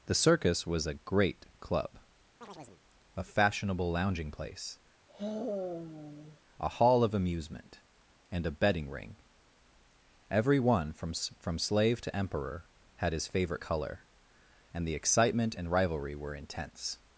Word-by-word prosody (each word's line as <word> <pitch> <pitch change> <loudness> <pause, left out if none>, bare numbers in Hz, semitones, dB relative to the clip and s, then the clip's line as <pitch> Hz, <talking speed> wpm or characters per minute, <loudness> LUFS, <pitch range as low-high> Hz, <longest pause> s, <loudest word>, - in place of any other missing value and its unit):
The - - +1
circus 155 - +5
was 85 -2 -1
a 75 - -4
great 95 +5 +1
club, - - -3 1.2
a - - -4
fashionable 100 -4 +2
lounging 85 -3 -1
place, - - -9 1.8
a - - -1
hall 120 0 +6
of 110 -2 +2
amusement, 85 -6 -4 0.5
and 85 -1 -3
a - - -1
betting 80 -2 +1
ring. 70 - -12 1.1
Every 135 +7 +5
one 95 -12 +3
from 80 0 -7
from 85 0 -4
slave 110 +5 +3
to - - -6
emperor 95 -2 -4 0.3
had 85 - 0
his 80 -2 -2
favorite 90 -3 -2
color, - - -4 0.7
and 85 -1 -3
the 80 - -2
excitement 115 +7 +4
and 85 -1 -7
rivalry 80 -6 +1
were 75 0 -8
intense. - - -7
90 Hz, 125 wpm, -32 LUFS, 80-105 Hz, 1.8 s, hall